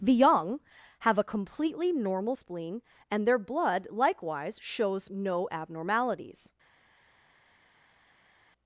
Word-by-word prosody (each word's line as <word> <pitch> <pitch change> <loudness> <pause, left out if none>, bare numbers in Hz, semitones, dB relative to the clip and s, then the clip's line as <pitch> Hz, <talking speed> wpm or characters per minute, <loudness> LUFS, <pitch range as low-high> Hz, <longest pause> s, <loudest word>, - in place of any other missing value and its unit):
The 260 +5 +7
young 270 - +6 0.4
have 225 -2 +5
a - - +5
completely 300 - -2
normal 215 - -1
spleen, 175 -1 -8 0.3
and 210 +2 0
their 250 +1 +6
blood 230 - 0
likewise 200 - 0
shows 195 -4 -1
no 195 -2 -2
abnormalities. 165 +9 -2
210 Hz, 95 wpm, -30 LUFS, 185-255 Hz, 0.4 s, The